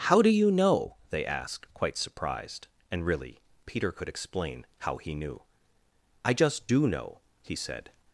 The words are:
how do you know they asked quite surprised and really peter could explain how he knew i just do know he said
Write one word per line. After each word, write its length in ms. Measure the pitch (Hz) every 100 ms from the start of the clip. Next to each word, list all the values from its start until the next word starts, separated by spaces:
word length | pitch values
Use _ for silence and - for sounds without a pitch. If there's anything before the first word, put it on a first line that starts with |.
how 180 | - 196
do 80 | 220
you 180 | 214 208
know 480 | 185 190 170 - - _
they 120 | 78
asked 460 | 69 69 62 - -
quite 200 | - 80
surprised 720 | - - - 76 64 - - - _ _
and 160 | 90
really 320 | 82 76 64 - _ _ -
peter 240 | 117 101
could 180 | - -
explain 560 | - - 92 82 64 - _
how 180 | - -
he 160 | -
knew 300 | 76 76 - _ _ _ _ _ _ _ _
i 100 | -
just 340 | 127 156 - -
do 200 | 123 143
know 360 | 73 50 50 _ _
he 140 | -
said 360 | - - 60 - _ _